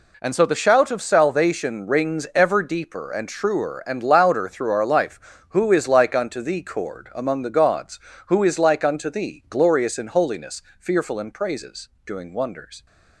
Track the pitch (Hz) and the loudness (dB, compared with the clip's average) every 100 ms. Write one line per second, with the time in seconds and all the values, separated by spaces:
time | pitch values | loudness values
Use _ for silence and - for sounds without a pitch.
0 | _ _ 127 131 165 151 202 247 277 226 | _ _ -8 0 0 2 4 4 4 -4
1 | - 180 147 135 170 170 139 110 98 143 | 2 4 4 2 0 0 -6 -6 -2 0
2 | 156 160 135 - 180 202 151 165 160 92 | 0 -6 -2 0 2 2 -2 -6 -6 -12
3 | 71 90 110 - 208 190 90 67 - 131 | -8 -8 -10 -4 -2 -2 -4 -8 -8 -6
4 | 120 156 185 127 95 - 123 104 110 147 | 4 4 6 2 -4 -6 -2 0 2 0
5 | 92 - - - _ 185 220 180 131 131 | 0 -8 -20 -20 _ -2 2 2 4 4
6 | 123 127 120 123 123 185 - - 85 64 | 4 0 -4 -8 -6 -8 -6 -8 -8 -10
7 | - 117 131 135 120 139 151 82 - - | -16 -8 -4 -4 -2 2 2 2 -8 -20
8 | - - - 190 196 160 160 151 147 151 | -20 -20 -2 2 2 4 2 4 0 -2
9 | 156 208 147 - _ 131 170 151 117 - | -6 -6 -8 -10 _ 2 4 4 0 -4
10 | 110 180 165 95 67 - _ _ - 180 | -2 0 0 -4 -10 -16 _ _ -2 -2
11 | 156 110 107 - 202 135 64 - - _ | -2 -8 -8 -8 -6 -6 -10 -18 -20 _
12 | - 98 87 98 131 80 - - _ _ | -12 -12 -10 -6 -6 -8 -20 -20 _ _
13 | _ _ | _ _